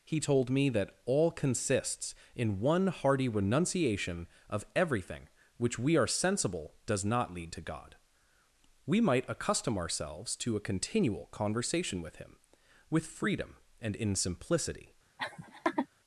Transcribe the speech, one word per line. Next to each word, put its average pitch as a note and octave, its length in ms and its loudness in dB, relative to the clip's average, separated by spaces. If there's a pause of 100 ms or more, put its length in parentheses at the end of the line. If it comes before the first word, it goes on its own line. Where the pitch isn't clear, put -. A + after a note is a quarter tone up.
He D#3 160 0
told C3+ 300 4
me C3+ 200 4
that G2+ 360 0
all D3+ 260 4
consists - 840 0 (200)
in G#2+ 240 0
one E3 280 4
hearty C3+ 420 2
renunciation G#2+ 960 0 (220)
of G#2+ 160 -4 (100)
everything G#2 540 -2 (280)
which A#2+ 200 0
we C#3+ 180 2
are A#2+ 120 4
sensible F#2+ 680 -2 (100)
does G2+ 200 -2
not A2+ 280 0
lead E2+ 200 -10
to - 80 -12
God. D#2 360 -12 (880)
We G3+ 160 2
might C3+ 260 4
accustom A2+ 500 -2
ourselves E2 600 -6
to A2+ 180 -2
a G2+ 60 -2
continual G#2+ 680 0
conversation A2 760 -2
with D#2+ 140 -10
Him - 240 -18 (500)
with D#3+ 160 2
freedom - 520 -4 (240)
and G#2+ 140 -2
in G2+ 200 0
simplicity. - 760 -4 (1120)